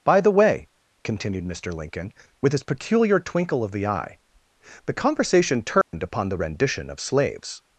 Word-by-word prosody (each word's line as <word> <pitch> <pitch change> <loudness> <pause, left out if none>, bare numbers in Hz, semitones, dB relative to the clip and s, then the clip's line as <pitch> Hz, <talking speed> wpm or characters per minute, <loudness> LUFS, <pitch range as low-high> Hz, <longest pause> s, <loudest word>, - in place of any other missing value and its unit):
By 190 - +7
the 210 +1 +5
way," 205 +1 +4 0.4
continued 100 -5 -5
Mister 90 0 -7
Lincoln, 80 -3 -9 0.3
with 140 +2 +3
his 145 - 0
peculiar 205 - +2
twinkle 175 -6 -2
of 105 - -4
the 100 -1 -4
eye, 105 0 -4 0.7
"the - - -2
conversation 185 - +2
turned 195 - +1
upon 105 -4 -4
the 95 -3 -4
rendition 80 -2 -2
of - - -12
slaves. - - -2
135 Hz, 160 wpm, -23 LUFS, -, 0.7 s, By